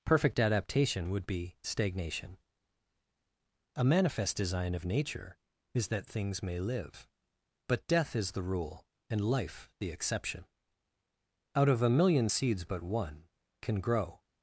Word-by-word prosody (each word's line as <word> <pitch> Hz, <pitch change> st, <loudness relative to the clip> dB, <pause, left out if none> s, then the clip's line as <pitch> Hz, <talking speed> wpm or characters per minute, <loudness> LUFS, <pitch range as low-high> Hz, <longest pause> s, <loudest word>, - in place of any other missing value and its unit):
Perfect 150 Hz, -7 st, +4 dB
adaptation 110 Hz, -2 st, +2 dB
would 95 Hz, -1 st, -2 dB
be 90 Hz, -2 st, -5 dB
stagnation. 95 Hz, -3 st, -3 dB, 1.4 s
A -, -, 0 dB
manifest 140 Hz, -, +4 dB
design 90 Hz, -2 st, -1 dB
of 90 Hz, +1 st, -5 dB
Nature 140 Hz, +12 st, -2 dB, 0.4 s
is 115 Hz, -7 st, +1 dB
that 105 Hz, -3 st, -2 dB
things 100 Hz, -3 st, -4 dB
may 90 Hz, -2 st, -4 dB
live. 120 Hz, +7 st, -5 dB, 0.6 s
But 125 Hz, -, 0 dB
death 170 Hz, -5 st, +3 dB
is 100 Hz, -5 st, 0 dB
the 95 Hz, -, -4 dB
rule 90 Hz, -4 st, -4 dB, 0.2 s
and 105 Hz, -2 st, 0 dB
life 95 Hz, -, -1 dB
the -, -, -4 dB
exception. -, -, -3 dB, 1.1 s
Out 140 Hz, 0 st, +6 dB
of 125 Hz, -4 st, +5 dB
a 120 Hz, -, +6 dB
million 145 Hz, -3 st, +6 dB
seeds 110 Hz, -5 st, +1 dB
but 90 Hz, 0 st, -5 dB
one 85 Hz, -6 st, -4 dB, 0.4 s
can 110 Hz, -5 st, -1 dB
grow. 100 Hz, -5 st, -1 dB
100 Hz, 135 wpm, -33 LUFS, 90-125 Hz, 1.4 s, Out